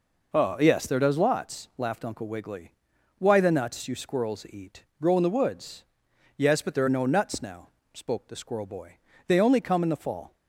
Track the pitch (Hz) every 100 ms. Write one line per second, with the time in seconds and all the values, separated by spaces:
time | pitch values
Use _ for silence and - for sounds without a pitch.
0 | _ _ _ 156 110 104 156 113 - 131
1 | 139 143 214 233 - - - - 120 110
2 | 117 107 110 110 107 98 85 _ _ _
3 | _ _ 190 202 180 156 117 - - 123
4 | - 135 110 104 - 101 95 - _ _
5 | 160 185 175 233 202 90 - - _ _
6 | _ _ _ - 143 151 - 143 131 131
7 | 127 180 - - 107 87 - _ _ -
8 | - 113 _ 113 - 117 98 98 87 -
9 | _ _ - 180 226 262 - 180 170 151
10 | 143 92 71 _